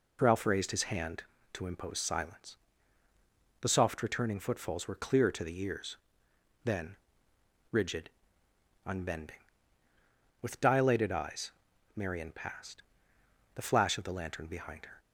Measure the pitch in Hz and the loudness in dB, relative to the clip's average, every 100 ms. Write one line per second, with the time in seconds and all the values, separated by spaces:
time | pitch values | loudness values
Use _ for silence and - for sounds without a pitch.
0 | _ - 123 113 113 98 90 98 - 101 | _ 4 6 6 4 2 0 -4 -2 -4
1 | 82 85 - _ _ - 92 90 - - | -4 -8 -14 _ _ -8 -6 -6 -6 -4
2 | - 82 80 - - - _ _ _ _ | -2 -2 -4 -12 -20 -20 _ _ _ _
3 | _ _ _ _ _ _ 123 - 113 - | _ _ _ _ _ _ 2 6 4 4
4 | 113 - 117 101 - 120 - 85 - 98 | -4 -2 -2 -2 -4 -4 -4 -6 -6 -8
5 | - 135 117 - 82 87 98 80 - - | 2 4 4 2 -8 -6 -6 -6 -10 -14
6 | _ _ _ _ _ _ 117 95 80 98 | _ _ _ _ _ _ -2 -2 -4 -16
7 | _ _ _ _ _ _ _ 113 90 82 | _ _ _ _ _ _ _ 0 2 -4
8 | - _ _ _ _ _ _ _ - 95 | -10 _ _ _ _ _ _ _ -6 -4
9 | 90 80 78 - _ _ _ _ _ _ | -4 -6 -8 -16 _ _ _ _ _ _
10 | _ _ _ _ 117 - 127 131 131 117 | _ _ _ _ -10 4 4 6 6 4
11 | 104 87 73 - - _ _ _ _ - | 2 0 -4 -8 -12 _ _ _ _ -6
12 | 95 87 80 - - - - - _ _ | -4 -4 -8 -8 -10 -10 -16 -20 _ _
13 | _ _ _ _ _ - - 123 98 - | _ _ _ _ _ -12 2 4 4 0
14 | 95 92 80 - 82 87 - 76 - - | -4 -4 -6 -8 -10 -10 -10 -14 -16 -20
15 | _ | _